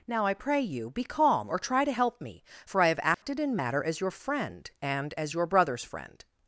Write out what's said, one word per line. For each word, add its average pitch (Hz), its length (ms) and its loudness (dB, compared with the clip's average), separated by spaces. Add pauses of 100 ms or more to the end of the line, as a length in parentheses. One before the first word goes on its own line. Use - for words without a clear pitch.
Now, 226 180 0
I 196 80 2
pray 285 280 0
you, 127 280 -4
be 233 140 -6
calm, 202 460 2
or 180 100 -2
try 262 260 0
to 285 60 0
help 240 320 0
me, 104 220 -12 (220)
for 190 160 0
I 170 80 8
have 165 140 0
acted 262 360 -2
in 277 180 0
matter 135 280 2
as 160 180 -2
your 190 100 0
friend 180 600 -6 (100)
and 139 360 -4
as 156 180 -4
your 170 120 0
brother's 165 380 2
friend. 60 400 -14 (240)